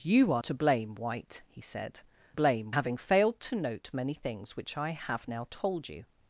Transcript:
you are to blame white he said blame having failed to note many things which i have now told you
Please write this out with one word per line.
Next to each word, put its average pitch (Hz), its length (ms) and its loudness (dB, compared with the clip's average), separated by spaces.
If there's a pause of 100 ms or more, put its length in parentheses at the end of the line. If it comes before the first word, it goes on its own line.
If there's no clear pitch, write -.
you 214 300 6
are 120 100 2
to 147 100 0
blame 123 400 2
white 117 540 -6
he - 120 -20
said - 420 -6 (300)
blame 117 400 2
having 123 260 0
failed 208 440 4
to - 140 -2
note 127 380 -4
many 135 180 -2
things 107 420 -6
which - 220 -10
i 151 140 -4
have 131 360 -6
now 117 240 -6
told 185 380 -4
you 76 160 -12 (260)